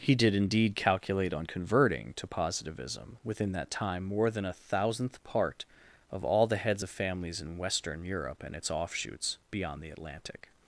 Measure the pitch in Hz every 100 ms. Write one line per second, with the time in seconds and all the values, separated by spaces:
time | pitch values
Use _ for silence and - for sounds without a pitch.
0 | - 127 113 101 98 107 113 101 - 92
1 | - 98 92 76 80 92 87 120 127 67
2 | 55 - - - 82 - - 78 62 -
3 | - 117 110 107 104 92 71 - 104 90
4 | 95 101 113 107 95 - - 98 110 113
5 | 127 - - 117 85 - - - - -
6 | _ 95 78 104 113 104 117 101 95 -
7 | 95 90 85 85 78 85 90 - 85 76
8 | 90 92 67 67 - 80 - 80 85 -
9 | - - - - _ 104 85 73 78 -
10 | 80 73 - - - _